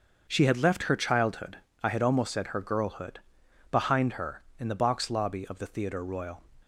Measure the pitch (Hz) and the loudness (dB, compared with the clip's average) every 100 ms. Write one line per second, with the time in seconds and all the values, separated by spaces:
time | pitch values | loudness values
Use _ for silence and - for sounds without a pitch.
0 | _ _ _ - 135 123 160 180 - 135 | _ _ _ 4 4 6 2 2 0 0
1 | - 123 113 - - - _ _ 110 113 | 2 4 2 0 -12 -14 _ _ -2 2
2 | 120 135 113 107 95 104 95 110 104 - | 2 2 0 -2 -4 -6 -2 -2 -2 -6
3 | 90 - - _ _ _ - 117 - 131 | -14 -14 -20 _ _ _ 0 0 2 2
4 | 127 - 80 - - - 117 98 120 127 | 2 -2 -8 -8 -18 -8 -6 2 2 2
5 | - 113 104 95 95 95 95 - 98 92 | -2 -2 -2 -4 -8 -10 -8 -4 -4 -4
6 | 90 92 87 87 - - | -4 -6 -6 -12 -18 -20